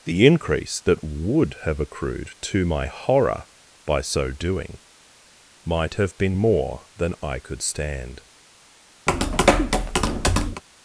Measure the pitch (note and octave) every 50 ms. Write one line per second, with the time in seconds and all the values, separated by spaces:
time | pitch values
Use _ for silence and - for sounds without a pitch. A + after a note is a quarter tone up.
0 | _ - E2 F2+ A2 C#3+ E3+ D#3+ - - D2+ C2+ - - - - - F#2 F2 -
1 | - D#2 D2 D2+ D#2+ F#2+ - D#3+ - C#2+ - - - - D2+ C#2+ D2 - - -
2 | - C2 B1 - - - - - - - - G2 F2+ E2+ D#2 C#2+ C2 C2 - -
3 | - - C3 C#3 A#2 C2 G1+ - - - - - - - - - - - D2 C#2
4 | C2+ - - D2+ C#2 C2 C2+ - E2+ F2 F#2+ E2+ - - - - - - - -
5 | - - - - - - - - - - - - - E2 E2+ E2 D#2+ D#2+ - -
6 | G2+ F#2 - - G2+ F#2+ F#2+ F#2+ G#2+ A2+ G#2 D#2 C2 C2 B1+ - - - - -
7 | F2 E2+ F2 - - D2 C2 B1 - - C#2 - - - - - D2 D2+ C#2+ C2
8 | B1 B1 B1+ - - - - - - - - - - - - - - - - -
9 | - - - - - - - - - - - - D4 - - - - - - -
10 | - - - - - - - - - - - - - - - -